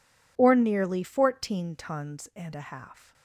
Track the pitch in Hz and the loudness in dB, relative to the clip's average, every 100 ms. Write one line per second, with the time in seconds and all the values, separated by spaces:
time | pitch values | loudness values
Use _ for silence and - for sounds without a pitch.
0 | _ _ _ - 247 254 226 202 185 185 | _ _ _ 4 6 6 4 2 0 -2
1 | 180 - 269 262 - 196 170 156 - 151 | -4 2 2 0 -6 -6 -6 -10 -10 -10
2 | 147 147 - - 170 147 139 135 - - | -10 -12 -16 -14 -12 -12 -14 -16 -18 -20
3 | _ _ | _ _